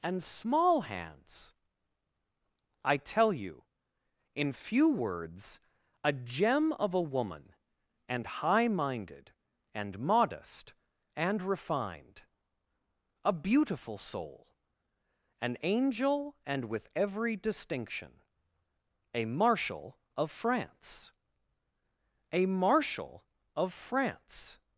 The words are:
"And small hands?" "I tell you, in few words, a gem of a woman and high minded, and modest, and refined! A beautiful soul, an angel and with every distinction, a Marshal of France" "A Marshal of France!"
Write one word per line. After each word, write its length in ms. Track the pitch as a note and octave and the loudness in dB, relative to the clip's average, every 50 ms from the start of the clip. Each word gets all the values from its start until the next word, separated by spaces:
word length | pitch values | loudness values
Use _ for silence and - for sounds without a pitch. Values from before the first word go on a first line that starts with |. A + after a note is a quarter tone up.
| - | -2
"And 200 | E3+ F#3 F#3 E3+ | -2 -2 -2 -4
small 580 | - - - - A3+ C4+ D#4 F4 F4+ E4+ C#4+ | -6 -12 -6 -2 2 2 4 6 6 6 4
hands?" 720 | D#3+ A2 G2+ F2+ E2+ D#2+ D2+ C#2 _ - - - - - _ _ _ _ _ _ _ _ _ _ _ _ _ _ _ _ _ _ _ _ _ _ _ _ _ _ - | 2 -2 -6 -6 -8 -10 -12 -18 _ -18 -16 -14 -14 -16 _ _ _ _ _ _ _ _ _ _ _ _ _ _ _ _ _ _ _ _ _ _ _ _ _ _ 2
"I 140 | C3+ D3 | 2 2
tell 340 | C#3 - - - G#3+ A3+ A3 | 2 0 0 4 6 6 6
you, 340 | F#3 B2 G2+ F2+ D2 B1 _ _ _ _ _ _ _ _ _ _ _ _ _ _ _ | 4 0 -4 -8 -8 -12 _ _ _ _ _ _ _ _ _ _ _ _ _ _ _
in 180 | - D3 C#3+ | -2 -2 -2
few 380 | B2 - - - G#3+ B3+ D#4 D#4+ | -2 -6 -8 0 4 4 6 6
words, 720 | C#4+ F3+ A#2+ G2+ F2+ E2+ E2 E2 E2 F#2 - - - - _ _ _ _ _ _ _ _ - | 4 2 0 -2 -2 -4 -6 -8 -10 -12 -14 -14 -14 -16 _ _ _ _ _ _ _ _ -2
a 80 | D3+ | 0
gem 580 | C#3+ C3 B2 A#2+ B2 C#3 G3 A3 C4 D4+ D#4 D#4+ | 0 0 -8 -8 -2 2 2 4 4 4 2 2
of 220 | D4+ - F3 G3 F3+ | 2 0 -2 0 2
a 60 | F3+ | 0
woman 520 | E3+ D3+ C3 C3 A#2 G2 E2 D2 C2 - - _ _ _ _ _ _ _ _ _ _ | 0 2 0 0 0 0 -4 -10 -12 -20 -20 _ _ _ _ _ _ _ _ _ _
and 180 | - B2 B2 A2 | -4 -4 -4 -4
high 440 | - - - - D#3+ F#3+ A3 A#3 A#3+ | -4 -6 -2 2 4 4 4 4 4
minded, 640 | G#3 F3 D3 C#3 B2+ A#2 G2+ - C#2+ C#2 C2+ - _ _ _ _ _ _ _ _ _ | 2 0 0 0 -2 -4 -6 -8 -12 -18 -20 -20 _ _ _ _ _ _ _ _ _
and 240 | G#2+ G#2 G2+ F#2 G2 | -6 -6 -4 -6 -4
modest, 760 | B2 E3 G#3+ A#3 A#3 - E2+ D2 - - - - - - - _ _ _ _ _ _ _ _ | 0 2 4 4 2 2 -2 -10 -12 -14 -16 -16 -16 -18 -20 _ _ _ _ _ _ _ _
and 260 | D3 D#3+ F3+ G#3 G#3 | -4 -2 0 0 -2
refined! 800 | F#3 F#3+ G3 - - - D#3+ C3+ A2+ F#2+ E2+ D2 C2+ - - - - _ _ _ _ _ _ _ _ _ _ _ _ _ _ _ _ _ _ _ _ | -2 -2 -4 -4 -2 -2 -2 -2 -2 -4 -8 -12 -16 -20 -20 -20 -20 _ _ _ _ _ _ _ _ _ _ _ _ _ _ _ _ _ _ _ _
A 80 | G3 | -2
beautiful 640 | G3 D#3 C#3 F#3+ A#3 D4 D4+ - F#3+ - - A#2 G#2+ | -2 0 0 4 4 4 4 4 -2 -6 -4 -10 -10
soul, 580 | G2 - - - G2 E2 D2 C2 - - _ _ _ _ _ _ _ _ _ _ _ _ _ _ _ _ _ _ _ | -8 -10 -8 -6 -6 -8 -8 -12 -16 -20 _ _ _ _ _ _ _ _ _ _ _ _ _ _ _ _ _ _ _
an 160 | A#2+ A#2+ - - | -4 -4 -4 -2
angel 720 | - F3 G3+ A#3+ C4 C#4 A#3 G#3 C4 C#4 C#4+ C#4+ C#4+ D4 - _ _ | 0 0 2 2 2 0 0 0 2 2 2 0 -2 -8 -12 _ _
and 220 | C#3 C#3 C#3 A#2+ | -4 -2 -2 -2
with 220 | G#2+ A2+ G#2+ - - _ | -2 -4 -4 -6 -4 _
every 400 | D#3 G3+ G3+ F#3+ G#3 A3+ A#3 A3 | 0 0 0 0 -2 -2 -2 -2
distinction, 840 | F#3+ - A3 G3+ - - - E3 B2+ A2 - - - - C2 B1 _ _ _ _ _ _ _ _ _ _ _ _ _ _ _ _ _ _ _ | -2 -2 -4 -4 -4 -6 -6 -4 -6 -4 -6 -8 -10 -10 -12 -20 _ _ _ _ _ _ _ _ _ _ _ _ _ _ _ _ _ _ _
a 120 | - A#2+ A2+ | -4 -2 -2
Marshal 720 | A2 A#2+ D3+ G#3+ A#3+ A3+ E3 - - F2+ D2+ C#2+ G#2+ - _ _ _ _ | -2 2 4 4 4 4 4 0 -4 -6 -8 -8 -12 -16 _ _ _ _
of 160 | - D3+ D#3 | -2 -2 -2
France" 800 | - - - A#3 B3 A3+ A#2 - _ _ - - - - - - _ _ _ _ _ _ _ _ _ _ _ _ _ _ _ _ _ _ _ _ _ _ _ _ | -2 -2 0 0 0 0 -2 -6 _ _ -12 -12 -10 -10 -12 -16 _ _ _ _ _ _ _ _ _ _ _ _ _ _ _ _ _ _ _ _ _ _ _ _
"A 140 | - F#3 F#3 | 2 2 2
Marshal 800 | F#3+ F#3+ F#3 F3+ G3 B3+ D#4 C#4+ - - - E2 C2 C2 - _ _ _ _ _ _ _ | 4 4 4 6 6 6 6 4 2 -4 -6 -8 -10 -12 -20 _ _ _ _ _ _ _
of 160 | D3 F3 F#3 | -2 -2 0
France!" 880 | - - - - A#3+ C4+ C4+ G#3+ - - _ - - - - - - _ _ _ _ | -2 -12 -10 -2 0 0 0 0 -4 -8 _ -14 -14 -12 -12 -14 -16 _ _ _ _